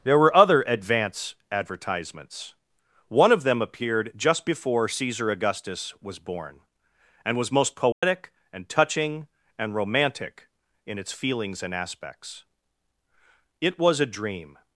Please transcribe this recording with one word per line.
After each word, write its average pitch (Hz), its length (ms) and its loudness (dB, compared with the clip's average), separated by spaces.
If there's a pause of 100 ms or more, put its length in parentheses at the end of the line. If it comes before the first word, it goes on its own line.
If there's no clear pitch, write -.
There 139 140 4
were 156 180 6
other 185 280 8
advance 110 720 -2 (160)
advertisements. 90 1040 -8 (520)
One 160 240 6
of 190 120 4
them 123 180 2
appeared 113 540 -4
just 151 300 0
before 120 420 -2
Caesar 117 420 -4
Augustus 101 720 -4
was 98 180 -14
born, 80 420 -12 (640)
and 117 120 -2
was 120 140 -4
most 139 240 2
poetic 180 560 -2 (220)
and 92 160 -14
touching 151 580 0 (300)
and 110 160 -6
romantic 107 760 -4 (360)
in 104 140 -10
its - 140 -12
feelings 113 500 -6
and 90 100 -8
aspects. - 720 -12 (1120)
It 180 200 -2
was 170 200 4
a 143 80 2
dream. 95 520 -10 (160)